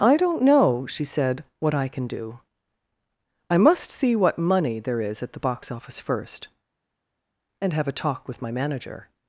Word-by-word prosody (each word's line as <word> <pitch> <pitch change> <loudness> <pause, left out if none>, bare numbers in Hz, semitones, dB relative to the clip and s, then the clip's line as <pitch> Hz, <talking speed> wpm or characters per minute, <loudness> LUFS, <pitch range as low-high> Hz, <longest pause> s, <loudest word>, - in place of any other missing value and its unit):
I 260 +7 +8
don't 345 -3 +1
know," 260 - +5
she 150 - -4
said, 140 -1 -1 0.2
"what 155 -1 +1
I 135 -2 0
can 130 -1 -6
do? 115 0 -9 1.1
I 170 - +5
must 305 - +5
see 250 -4 +1
what 185 -5 +3
money 170 -9 +1
there 120 +1 -3
is 105 -1 -5
at 125 - -8
the - - -12
box 125 -2 -3
office 120 -1 -9
first, - - -5 1.1
and 190 -4 -1
have 150 -1 -1
a 140 - -2
talk 140 -1 -4
with 125 - -10
my 120 -3 -6
manager. 130 +2 -5
140 Hz, 180 wpm, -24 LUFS, 125-190 Hz, 1.1 s, I